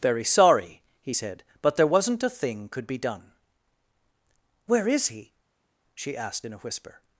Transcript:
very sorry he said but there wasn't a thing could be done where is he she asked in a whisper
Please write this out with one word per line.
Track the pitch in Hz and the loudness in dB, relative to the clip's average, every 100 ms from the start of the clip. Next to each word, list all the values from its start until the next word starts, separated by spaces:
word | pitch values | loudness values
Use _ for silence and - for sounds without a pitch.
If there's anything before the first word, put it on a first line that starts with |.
very | 127 117 | 0 0
sorry | 110 - 180 123 87 - _ _ | 2 6 8 8 2 -20 _ _
he | - | -6
said | 120 107 92 _ _ | -6 -6 -12 _ _
but | 147 147 | 0 4
there | 156 | 4
wasn't | 185 202 233 | 4 2 -2
a | 247 | -4
thing | - 123 107 104 | -4 -6 -6 -10
could | 131 113 | -12 -8
be | 127 | -6
done | 127 98 90 _ _ _ _ _ _ _ _ _ _ _ _ _ - | -6 -8 -16 _ _ _ _ _ _ _ _ _ _ _ _ _ -2
where | 233 208 | 0 2
is | 285 - | 0 -2
he | 110 101 _ _ _ _ _ _ | -6 -18 _ _ _ _ _ _
she | - 139 135 | -12 -10 -8
asked | 110 - | -8 -8
in | 117 | -10
a | 104 | -12
whisper | 117 - - - _ | -10 -12 -14 -20 _